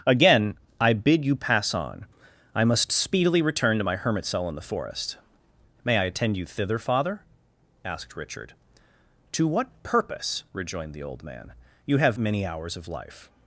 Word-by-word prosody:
Again, 115 -4 +7 0.2
I 115 0 +6
bid 145 +9 +3
you 140 0 +2
pass - - +1
on. - - -6 0.5
I 110 - +2
must 115 0 +3
speedily 175 -2 +3
return 155 -8 +2
to 105 - -1
my 90 -1 -1
hermit 105 -2 -2
cell 90 -1 -2
in 80 - -8
the 75 - -11
forest." - - -6 0.7
"May 120 -2 +3
I 95 - +2
attend 105 +3 -1
you 90 - -5
thither, 110 +5 -3
father?" 135 - -1 0.6
asked - - -8
Richard. - - -11 0.8
"To 160 - +2
what 230 +12 -3
purpose?" 230 -9 -1
rejoined 85 -4 -7
the 75 -1 -11
old 70 - -11
man. 60 0 -15 0.3
"You 140 0 +2
have 125 -4 +3
many 105 -3 -1
hours 80 +1 -7
of 85 - -13
life. - - -13
110 Hz, 170 wpm, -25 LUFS, 90-140 Hz, 0.8 s, Again